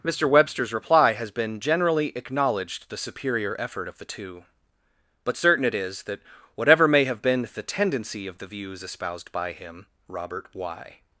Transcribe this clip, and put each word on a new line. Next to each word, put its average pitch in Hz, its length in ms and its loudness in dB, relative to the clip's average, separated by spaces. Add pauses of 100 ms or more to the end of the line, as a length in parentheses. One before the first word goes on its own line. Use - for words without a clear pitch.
Mister 160 240 -2
Webster's 135 460 4
reply 123 400 4
has 110 160 -6
been 110 300 -4
generally 156 560 0
acknowledged 123 760 -2
the 104 80 -10
superior 113 600 -4
effort 98 280 -6
of 87 120 -14
the - 100 -14
two; 90 360 -12 (800)
but 123 140 -2
certain 165 260 4
it 117 120 0
is 98 280 -6
that 101 180 -8 (340)
whatever 156 320 6
may 143 180 6
have 123 160 -4
been 127 320 2
the 110 80 -8
tendency 117 640 -4
of 92 140 -10
the 101 80 -10
views 95 360 -10
espoused 87 520 -10
by 87 180 -4
him, 85 360 -16 (200)
Robert 87 460 -8
Y. 85 440 -10 (240)